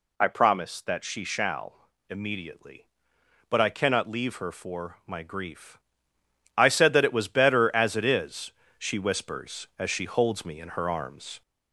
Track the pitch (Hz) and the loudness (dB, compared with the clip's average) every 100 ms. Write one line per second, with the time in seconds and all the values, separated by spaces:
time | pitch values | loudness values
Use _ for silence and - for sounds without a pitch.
0 | _ _ 98 - 113 95 82 - - 87 | _ _ 0 6 4 4 -2 -10 -6 -6
1 | - - 92 - 101 73 - _ _ _ | -6 -10 -6 -4 -2 -4 -10 _ _ _
2 | _ 98 104 101 82 - 71 69 _ _ | _ -10 -8 -8 -10 -16 -20 -20 _ _
3 | _ _ _ _ _ 117 107 - 143 123 | _ _ _ _ _ 2 2 2 2 2
4 | 107 117 127 - 90 - 92 87 87 - | 0 -4 -6 -6 -10 -10 -10 -8 -10 -14
5 | - 87 82 98 90 73 - - _ _ | -12 -12 -8 -10 -10 -14 -20 -20 _ _
6 | _ _ _ _ _ - 131 - 160 147 | _ _ _ _ _ 4 6 8 6 6
7 | 139 117 101 131 135 127 113 113 113 147 | 4 0 0 4 6 6 4 4 2 0
8 | 123 117 76 - - _ _ _ - 107 | 0 0 -2 -12 -14 _ _ _ -6 -2
9 | 98 92 - 71 - - - - 95 - | -2 -2 -4 -10 -10 -16 -16 -8 -6 -4
10 | - - 117 107 87 80 82 - 87 82 | -4 0 0 -2 -10 -12 -10 -4 -2 -2
11 | 65 73 - - _ _ _ | -6 -12 -16 -18 _ _ _